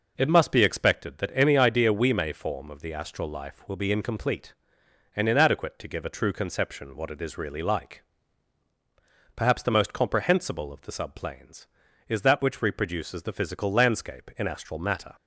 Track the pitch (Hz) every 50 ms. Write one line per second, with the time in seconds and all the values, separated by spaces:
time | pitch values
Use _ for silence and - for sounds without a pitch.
0 | _ _ _ - 131 143 165 175 156 - - 127 104 92 - - - 104 90 -
1 | - 76 69 - 101 - - 131 139 151 143 139 127 120 110 123 117 110 104 101
2 | 120 131 120 98 80 78 73 - - 80 71 67 73 76 76 73 80 82 78 76
3 | 76 - - - 85 76 76 71 71 71 - _ - - 98 92 101 98 104 107
4 | 98 - 110 101 - - 107 - - - - _ _ _ _ _ _ _ _ _
5 | _ _ _ 104 104 113 117 135 156 147 104 - - 78 _ _ - 80 - 82
6 | 78 82 - - 110 104 92 - 101 90 - - 95 - - - - 69 67 71
7 | 80 78 78 73 82 78 - - 78 73 71 78 82 98 107 90 - _ - -
8 | _ _ _ _ _ _ _ _ _ _ _ _ _ _ _ _ _ _ _ _
9 | _ _ _ _ _ _ _ - 117 123 123 - - 123 110 107 101 - - -
10 | 123 107 - 107 - - 185 185 - - 85 78 76 71 71 - - - - -
11 | 85 73 - - - 80 69 67 67 - - - - _ _ _ _ _ _ _
12 | _ _ 117 104 98 135 143 - 139 135 - - 120 107 98 - 107 85 87 82
13 | 78 - - 85 - 110 98 - 95 78 - - 104 101 98 117 123 123 113 -
14 | - - 65 64 _ - - - 104 92 78 - - - 82 78 87 101 98 -
15 | - - - _ _